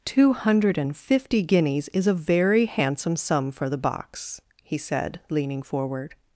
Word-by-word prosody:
"Two 270 Hz, 0 st, +5 dB
hundred 215 Hz, -6 st, +2 dB
and 145 Hz, -1 st, -2 dB
fifty 255 Hz, -, +1 dB
guineas 150 Hz, -5 st, +2 dB
is 190 Hz, +1 st, -1 dB
a 205 Hz, -, +5 dB
very 180 Hz, +6 st, +3 dB
handsome 145 Hz, -3 st, -1 dB
sum 145 Hz, -4 st, -1 dB
for 135 Hz, 0 st, -5 dB
the 145 Hz, -, -3 dB
box," 130 Hz, -, -6 dB, 0.2 s
he 155 Hz, -, -5 dB
said, 155 Hz, +3 st, -5 dB
leaning 140 Hz, -3 st, -3 dB
forward. 135 Hz, +1 st, -6 dB
160 Hz, 160 wpm, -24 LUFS, 140-200 Hz, 0.2 s, Two